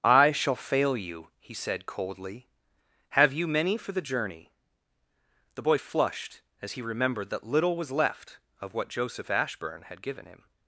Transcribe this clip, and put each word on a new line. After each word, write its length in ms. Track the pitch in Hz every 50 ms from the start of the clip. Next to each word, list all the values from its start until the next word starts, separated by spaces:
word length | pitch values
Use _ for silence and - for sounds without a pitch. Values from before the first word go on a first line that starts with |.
| -
"I 280 | 113 123 135 143 151
shall 240 | 147 - - 147 131
fail 420 | - - - 139 139 143 139 131
you," 320 | 117 95 85 85 82 80 _ _ _
he 140 | _ - 113
said 320 | - - 110 98 92 92
coldly. 640 | - - - 95 92 95 92 92 95 101 123 _ _ _ _ _ _ _ _ _ _ _ _ _ _
"Have 240 | - 139 147 139 135
you 140 | 156 175
many 300 | 165 151 151 165 180 208
for 140 | 233 - -
the 100 | 180 185
journey?" 500 | 151 113 131 123 110 98 85 82 - _ _ _ _ _ _ _ _ _ _ _ _ _ _ _ _ _ _ _ _ _ _
The 60 | -
boy 160 | 117 151 160
flushed 680 | 196 - - - 160 135 90 - - - - - - _ _ _ _
as 100 | - 101
he 100 | - 131
remembered 480 | 117 113 110 117 127 131 123 107 101 98
that 140 | 107 - -
little 320 | 113 123 156 165 180 175
was 140 | 170 165 127
left 480 | 131 151 147 113 - - - - - - _ _ _ _
of 140 | 101 98 -
what 140 | 113 - -
Joseph 420 | - 120 123 120 - - 101 -
Ashburn 520 | 101 107 143 - - _ 85 80 82 82
had 200 | - - 90 85
given 240 | - - 135 - -
him. 180 | 87 90 82 _ _ _ _ _